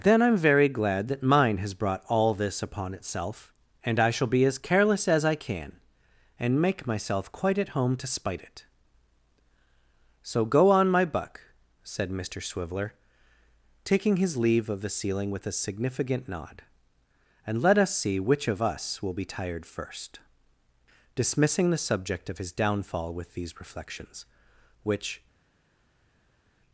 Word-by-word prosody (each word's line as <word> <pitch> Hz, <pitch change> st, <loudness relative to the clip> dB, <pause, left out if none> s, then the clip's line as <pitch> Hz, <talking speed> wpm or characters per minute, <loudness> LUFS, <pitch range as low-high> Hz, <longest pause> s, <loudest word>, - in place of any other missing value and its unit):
Then 225 Hz, +4 st, +7 dB
I'm 240 Hz, -2 st, +6 dB
very 145 Hz, -4 st, +7 dB
glad 105 Hz, -5 st, -1 dB
that 140 Hz, 0 st, -4 dB
mine 130 Hz, -5 st, +5 dB
has 100 Hz, +1 st, -6 dB
brought 95 Hz, -1 st, -3 dB
all 110 Hz, -1 st, +3 dB
this 100 Hz, -1 st, -3 dB
upon 95 Hz, -1 st, -7 dB
itself, -, -, -8 dB, 0.3 s
and 115 Hz, -1 st, 0 dB
I 115 Hz, 0 st, +6 dB
shall 130 Hz, +3 st, 0 dB
be 125 Hz, +2 st, +4 dB
as 135 Hz, 0 st, +1 dB
careless 200 Hz, +7 st, +3 dB
as 160 Hz, -3 st, +4 dB
I 155 Hz, 0 st, +3 dB
can, 100 Hz, -, -8 dB, 0.7 s
and 125 Hz, +5 st, +1 dB
make 180 Hz, -4 st, 0 dB
myself 105 Hz, -3 st, -3 dB
quite 195 Hz, +1 st, 0 dB
at 195 Hz, -5 st, -3 dB
home 130 Hz, -1 st, +1 dB
to 130 Hz, +1 st, -9 dB
spite 100 Hz, -8 st, -4 dB
it. -, -, -20 dB, 1.6 s
So 115 Hz, -, -1 dB
go 145 Hz, -, +6 dB
on 190 Hz, -1 st, +6 dB
my 180 Hz, 0 st, +5 dB
buck,' 165 Hz, -, -6 dB, 0.4 s
said 100 Hz, -, -5 dB
Mister 95 Hz, -1 st, -7 dB
Swiveller, 95 Hz, +4 st, -6 dB, 0.9 s
taking 195 Hz, +1 st, +3 dB
his 180 Hz, -6 st, 0 dB
leave 115 Hz, -1 st, +2 dB
of 100 Hz, -2 st, -6 dB
the 105 Hz, -, -5 dB
ceiling 100 Hz, 0 st, -3 dB
with 100 Hz, -1 st, -7 dB
a 105 Hz, -, -4 dB
significant 125 Hz, +7 st, -3 dB
nod, 85 Hz, -6 st, -11 dB, 0.8 s
'and 110 Hz, +2 st, -3 dB
let 200 Hz, +3 st, +6 dB
us 200 Hz, -1 st, +4 dB
see 100 Hz, -, 0 dB
which 140 Hz, +8 st, +1 dB
of 110 Hz, -5 st, -1 dB
us -, -, -3 dB
will 95 Hz, -2 st, -3 dB
be 95 Hz, +1 st, -6 dB
tired 85 Hz, -4 st, -8 dB
first! -, -, -11 dB, 0.9 s
Dismissing 150 Hz, +5 st, +2 dB
the 170 Hz, -, +2 dB
subject 95 Hz, -, -3 dB
of 95 Hz, -5 st, -9 dB
his 90 Hz, -3 st, -7 dB
downfall 95 Hz, -4 st, -2 dB
with 85 Hz, 0 st, -11 dB
these 85 Hz, -1 st, -9 dB
reflections, -, -, -13 dB, 0.6 s
which 105 Hz, -1 st, -4 dB
115 Hz, 155 wpm, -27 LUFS, 95-150 Hz, 1.6 s, Then